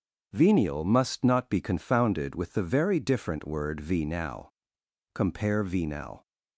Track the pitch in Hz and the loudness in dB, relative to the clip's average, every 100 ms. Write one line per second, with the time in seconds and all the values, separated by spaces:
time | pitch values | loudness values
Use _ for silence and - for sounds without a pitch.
0 | _ _ _ 98 180 202 90 71 85 123 | _ _ _ 4 6 6 2 0 2 4
1 | 127 - 127 127 - 95 - 90 - 120 | 2 0 2 2 0 -2 0 -4 0 2
2 | 120 85 69 73 87 - 87 131 185 180 | 2 0 -4 -4 -4 -4 0 0 0 -2
3 | 110 127 - 78 69 76 76 76 73 90 | 0 -2 -2 -6 -4 -4 -4 -6 -2 -2
4 | 76 85 78 53 - _ _ _ _ _ | 0 -4 -6 -8 -16 _ _ _ _ _
5 | _ - 95 - 104 107 95 92 78 73 | _ -2 -2 0 -2 -2 -2 -2 -2 -6
6 | 62 50 _ _ _ | -10 -16 _ _ _